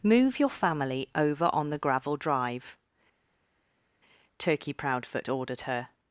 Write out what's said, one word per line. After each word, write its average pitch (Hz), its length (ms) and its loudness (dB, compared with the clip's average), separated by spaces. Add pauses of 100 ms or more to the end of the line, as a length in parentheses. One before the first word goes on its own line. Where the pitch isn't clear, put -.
"Move 247 360 4
your 277 100 4
family 139 640 -2
over 151 400 2
on 151 160 0
the 147 80 -4
gravel 143 400 0
drive!" 123 580 -2 (1600)
Turkey 151 360 -2
Proudfoot - 540 -4
ordered 127 360 -4
her. 123 260 -4 (220)